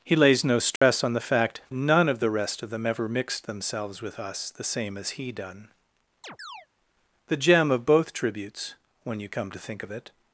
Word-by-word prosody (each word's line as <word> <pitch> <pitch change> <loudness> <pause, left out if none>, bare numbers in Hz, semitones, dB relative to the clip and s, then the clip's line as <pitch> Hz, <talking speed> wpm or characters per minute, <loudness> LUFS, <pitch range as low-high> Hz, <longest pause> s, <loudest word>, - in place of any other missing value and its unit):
He 165 - +2
lays 140 -5 +7
no 120 -4 +3
stress 130 +1 +4
on 120 - 0
the 115 - 0
fact 115 -1 0
'none 150 +5 +4
of 130 -4 0
the 115 -2 +1
rest 105 -1 -3
of 120 -2 -11
them 115 0 -6
ever 115 0 -2
mixed 125 +3 -4
themselves 105 -2 -6
with - - -10
us - - -7
the - - -12
same 105 -5 -3
as 100 - -5
he 130 -3 -8
done': 100 0 -13 1.6
the 160 - 0
gem 160 0 +6
of 120 -2 0
both 155 +2 +5
tributes, 105 -1 -6 0.3
when 115 -4 -6
you 100 - -11
come 100 -3 -6
to - - -12
think - - -10
of - - -12
it. - - -12
115 Hz, 205 wpm, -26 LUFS, 105-135 Hz, 1.6 s, lays